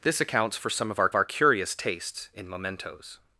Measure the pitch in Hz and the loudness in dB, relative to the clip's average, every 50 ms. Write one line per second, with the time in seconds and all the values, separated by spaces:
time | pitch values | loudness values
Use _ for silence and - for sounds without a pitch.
0 | - 156 160 - 147 - - 117 110 110 - - - 110 - - 117 110 104 104 | 0 0 0 2 -2 2 2 2 2 2 -2 -4 -4 -4 -2 -2 -2 -2 2 2
1 | 95 95 - 101 98 - - - 151 147 127 98 90 - - - - 117 90 85 | 2 4 4 2 2 2 2 4 6 6 6 4 0 -4 -4 -2 -2 -2 -2 -2
2 | - - - - - - _ - 95 90 92 92 95 95 95 92 - 92 - 78 | -8 -10 -10 -12 -14 -14 _ -14 -12 -10 -8 -6 -6 -6 -6 -6 -10 -12 -12 -14
3 | - - - _ _ _ _ | -18 -20 -20 _ _ _ _